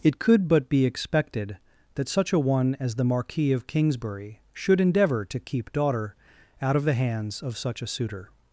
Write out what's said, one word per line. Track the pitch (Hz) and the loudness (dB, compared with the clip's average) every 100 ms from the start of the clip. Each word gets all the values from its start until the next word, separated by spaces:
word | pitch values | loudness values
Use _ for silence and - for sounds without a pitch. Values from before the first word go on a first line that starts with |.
It | 156 - | 2 2
could | - 226 175 | 4 4 6
but | 160 131 | 2 4
be | 139 | 2
expected | 127 - - 156 - 117 101 98 _ _ _ | 2 -2 -2 -2 -2 -8 -8 -12 _ _ _
that | - 135 | -8 -2
such | - 185 | 0 2
a | 175 | 2
one | 135 131 127 135 | 2 2 2 0
as | 123 | -4
the | 113 | 0
Marquis | 123 123 - - 143 | 0 0 -2 -2 0
of | 131 - | 0 -2
Kingsbury | 156 156 127 110 101 104 110 _ | 0 2 0 -6 -8 -12 -18 _
should | - - 190 | -8 2 4
endeavour | 185 180 190 117 | 4 4 2 2
to | 98 123 | -2 -8
keep | - 127 - | -6 -6 -4
daughter | 147 147 120 107 - _ _ _ _ | -2 0 -2 -6 -12 _ _ _ _
out | 135 | -2
of | 143 | 0
the | 147 | 0
hands | 123 127 113 107 - | 0 0 -2 -6 -6
of | 131 113 | -8 -6
such | 127 113 | -6 -6
a | 117 | -8
suitor. | - 117 98 95 _ _ | -6 -6 -6 -14 _ _